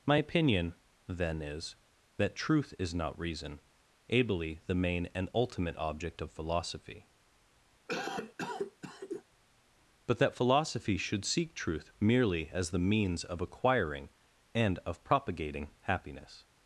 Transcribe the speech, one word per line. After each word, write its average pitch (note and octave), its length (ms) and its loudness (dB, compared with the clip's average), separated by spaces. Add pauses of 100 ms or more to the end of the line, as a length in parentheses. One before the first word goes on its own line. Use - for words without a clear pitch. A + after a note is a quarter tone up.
My C#3+ 120 6
opinion B2+ 580 2 (320)
then E2 360 -2
is, D2 340 -8 (400)
that G2+ 200 0
truth - 420 0
is E2+ 160 -2
not E2 240 -2
reason D2+ 420 -6 (500)
ably F2+ 560 2
the F#2+ 80 0
main F2 400 2
and F#2 180 -2
ultimate G#2 440 0
object D#2 460 -6
of D2+ 100 -8
philosophy; - 760 -6 (3000)
but A#2+ 100 2
that C3 160 2
philosophy B2+ 640 2
should G2+ 280 -2
seek - 300 -2
truth - 460 -4
merely G#2 480 4
as F2 220 -2
the F#2 180 2
means G2+ 340 2
of F2 180 -6
acquiring E2+ 680 0 (460)
and G#2+ 260 2
of - 240 -8
propagating D2+ 680 0 (120)
happiness. D2 640 -6 (180)